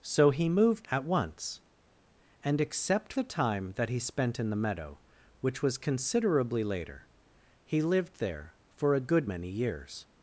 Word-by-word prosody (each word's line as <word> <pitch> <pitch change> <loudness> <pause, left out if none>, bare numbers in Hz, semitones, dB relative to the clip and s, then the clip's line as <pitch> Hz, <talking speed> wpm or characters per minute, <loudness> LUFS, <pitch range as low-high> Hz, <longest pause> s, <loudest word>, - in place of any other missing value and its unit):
So 145 -1 +6
he 165 +4 +1
moved 220 +5 +4
at 135 +2 0
once. 170 - -2 0.8
And 145 +1 +1
except 190 +7 0
the 265 - 0
time 100 - -2
that 115 -1 0
he 125 0 -2
spent 120 0 -2
in 110 -2 -1
the 105 - -2
meadow, 85 -10 -4 0.4
which 130 +1 -2
was 135 -3 +2
considerably 130 - +1
later, 95 -5 -6 0.6
he 155 - +1
lived 180 +2 +1
there 80 -3 -6
for 145 +9 +2
a 135 - +2
good 155 0 +2
many 90 -2 -6
years. 100 - -5
130 Hz, 160 wpm, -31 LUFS, 105-155 Hz, 0.8 s, So